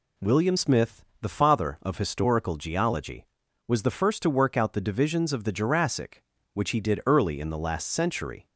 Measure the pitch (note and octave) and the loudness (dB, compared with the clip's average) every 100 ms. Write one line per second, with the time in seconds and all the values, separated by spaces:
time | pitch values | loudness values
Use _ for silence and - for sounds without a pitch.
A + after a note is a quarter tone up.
0 | _ _ G2 D3+ F3+ F3+ - B2 - - | _ _ 2 2 4 0 2 2 2 -4
1 | _ _ G#2 - D3 C3 D#2 C#2+ F#2 F2+ | _ _ -10 0 2 4 0 -4 -6 -4
2 | - - A#2+ A#2 F#2 D#2 D#2+ E2+ A2+ D#2+ | -6 0 2 2 -2 -6 -4 -2 0 -2
3 | C2+ A#1 _ _ _ _ - A#2+ A2+ - | -6 -14 _ _ _ _ -4 0 0 0
4 | G3 - E3+ C3 C3+ B2+ A2 G#2 G2 G2+ | -2 0 0 2 2 2 0 0 -2 0
5 | D3+ E3 E3 C3 G#2 F#2 A2 D#3+ D#3 - | 0 0 -2 -2 -4 -2 0 0 0 -4
6 | - - _ _ _ G2+ G2+ A2+ G#2 G#2 | -10 -16 _ _ _ -4 -2 0 2 2
7 | - D3 F#2 C#2+ D#2 D#2 D#2+ D#2+ - - | 4 4 4 -2 -4 -2 -2 -4 -4 -2
8 | E3+ - C#2+ A1+ _ | -2 -2 -8 -10 _